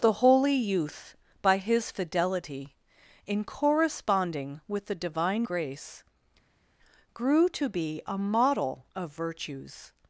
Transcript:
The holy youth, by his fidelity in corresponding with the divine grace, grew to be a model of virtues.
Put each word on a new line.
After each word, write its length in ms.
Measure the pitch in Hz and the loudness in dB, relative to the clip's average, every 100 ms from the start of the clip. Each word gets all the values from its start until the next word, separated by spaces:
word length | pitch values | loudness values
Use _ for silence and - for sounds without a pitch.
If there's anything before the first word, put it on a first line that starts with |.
The 220 | 226 196 | 4 6
holy 320 | 254 262 277 | 6 6 4
youth, 600 | 269 214 190 147 - - - _ _ | 2 2 0 0 -6 -20 -20 _ _
by 160 | 190 190 | 2 2
his 320 | 190 233 226 | 2 0 0
fidelity 840 | - 170 180 180 185 165 139 139 _ _ _ - - - | -8 -2 0 0 -2 -6 -12 -12 _ _ _ -20 -20 -4
in 160 | 208 | -4
corresponding 1160 | 208 - 294 302 320 - - 190 175 156 139 147 - | -4 0 2 4 0 -2 0 0 0 -4 -6 -10 -6
with 200 | 202 202 | -6 -4
the 80 | |
divine 480 | 185 170 160 175 214 | -6 -4 -2 0 0
grace, 640 | 233 175 147 139 - - _ _ _ _ _ _ _ _ _ _ _ - | -2 -2 -4 -8 -14 -18 _ _ _ _ _ _ _ _ _ _ _ -4
grew 340 | 247 302 339 | 2 4 4
to 180 | - 269 | 2 -2
be 360 | 180 160 156 - | -2 -2 -4 -6
a 140 | 196 | -4
model 680 | 196 220 262 262 135 131 _ | 0 2 2 2 -2 -4 _
of 200 | 190 170 | -10 -10
virtues. 800 | 143 165 160 - 135 139 - - _ | -6 -6 -6 -10 -10 -12 -16 -20 _